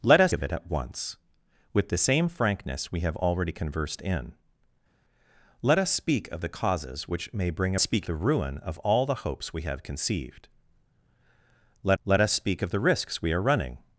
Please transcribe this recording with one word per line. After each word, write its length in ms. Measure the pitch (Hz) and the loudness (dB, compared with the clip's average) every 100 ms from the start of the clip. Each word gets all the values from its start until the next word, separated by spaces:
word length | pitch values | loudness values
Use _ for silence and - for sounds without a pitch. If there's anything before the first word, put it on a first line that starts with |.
"Let 180 | 113 165 | 8 8
us 120 | 185 | 6
of 100 | - | 2
it 100 | 73 | -2
at 160 | 82 85 | -4 -4
once, 480 | 78 60 - - - _ _ _ _ _ | -4 -4 -8 -10 -12 _ _ _ _ _
with 160 | 101 101 | 0 0
the 80 | 90 | 0
same 320 | - 139 170 | 2 2 2
frankness 640 | - 110 101 - 65 - | 0 0 0 -4 -6 -4
we 80 | 85 | -2
have 160 | 82 78 | -2 0
already 360 | 90 87 85 | 0 0 -2
conversed 500 | - 78 73 76 - | -2 -4 -2 -4 -4
in. 300 | 95 87 62 - _ _ _ _ _ _ _ _ _ _ _ _ | -2 -2 -4 -14 _ _ _ _ _ _ _ _ _ _ _ _
Let 180 | 117 165 | 2 4
us 140 | 185 | 2
speak 400 | - - 127 - | -2 0 -2 -2
of 80 | 85 | -8
the 80 | 85 | -6
causes 600 | - 107 90 69 69 - | -2 0 0 -4 -10 -4
which 240 | 85 - | -6 -4
may 160 | 101 90 | -2 0
bring 260 | 80 92 95 | 0 0 0
speak 280 | - 110 | 2 0
the 100 | - | 0
ruin 440 | 78 104 151 69 67 | -2 0 0 -2 -6
of 180 | - 80 | -8 -6
all 280 | 104 113 135 | 2 2 2
the 160 | 127 | -2
hopes 300 | 82 67 - | -4 -6 -8
we 100 | 80 | -6
have 200 | 78 67 | -6 -8
conceived. 640 | - 73 - 90 64 - - _ _ _ _ _ _ _ _ _ _ _ _ _ | -8 -6 -4 -4 -4 -14 -20 _ _ _ _ _ _ _ _ _ _ _ _ _
Let 160 | 95 98 | 2 2
let 160 | - 98 | 4 4
us 120 | 107 | 4
speak 320 | - 101 90 | 2 -2 -2
of 80 | 98 | -2
the 80 | 101 | 0
risks 420 | 135 - - - | 2 0 -2 -4
we 100 | 85 | 0
are 100 | 85 | 0
running." 380 | 110 139 65 - - | 2 0 -2 -10 -18